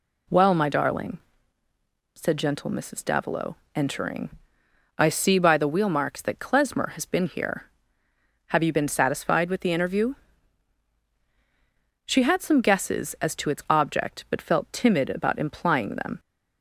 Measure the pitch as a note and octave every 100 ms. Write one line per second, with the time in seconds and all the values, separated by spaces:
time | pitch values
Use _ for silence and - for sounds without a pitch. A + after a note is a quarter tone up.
0 | _ _ _ F3 G3 E3+ D3 C#3+ C#3 -
1 | - F3 _ _ _ _ _ _ _ _
2 | _ - - D3+ D3+ C#3+ - - - -
3 | - - - - - - _ - C#3 -
4 | F#2 - - - _ _ _ _ _ -
5 | D#3 - - F#3+ F3 D#3 D3 E3+ G#3+ D3
6 | C3+ - - - - C4+ C#4 - - -
7 | - F3 F3+ - - - - _ _ _
8 | _ _ _ _ _ E3 E3 D3+ D3 -
9 | C3 C#3+ - E3 F3 F#3 F3+ E3 F3+ G3
10 | A#3 C#4 _ _ _ _ _ _ _ _
11 | _ _ _ _ _ _ _ _ _ _
12 | - - B3+ F#4 - D4 G#3+ F#3+ - -
13 | - - D#3 - D3+ C#3 - D#3 D3+ -
14 | - - - - - E3 - - A#3+ E3
15 | B2+ - C#3 - D3+ - F3 D3 G2+ -
16 | - - _ _ _ _